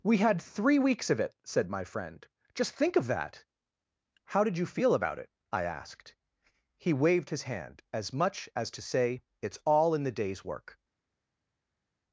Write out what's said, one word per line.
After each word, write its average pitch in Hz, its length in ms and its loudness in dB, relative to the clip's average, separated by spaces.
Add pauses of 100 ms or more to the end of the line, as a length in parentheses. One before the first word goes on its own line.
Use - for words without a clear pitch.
"We 214 140 4
had 196 240 4
three 277 380 2
weeks 262 320 2
of 120 80 2
it," - 240 -2
said 110 260 0
my 98 140 -4
friend, 90 440 -10 (280)
"just - 180 -2
think 349 220 0
of 320 100 4
that!" 87 400 -4 (800)
"How 202 200 0
did 208 140 0
you 175 80 0
feel 226 300 2
about 85 240 -2
it?" - 100 -12 (240)
I 92 100 -2
asked. - 520 -10 (600)
He - 160 -2
waved 160 380 2
his 147 140 -6
hand 76 400 -10 (100)
as 110 180 -4
much 170 440 -2
as 117 160 -4
to - 100 -14
say: 123 400 -2 (220)
It's 104 200 -8
all 156 300 4
in 151 80 -2
the 131 160 -4
day's 98 260 -4
work. - 360 -12 (1300)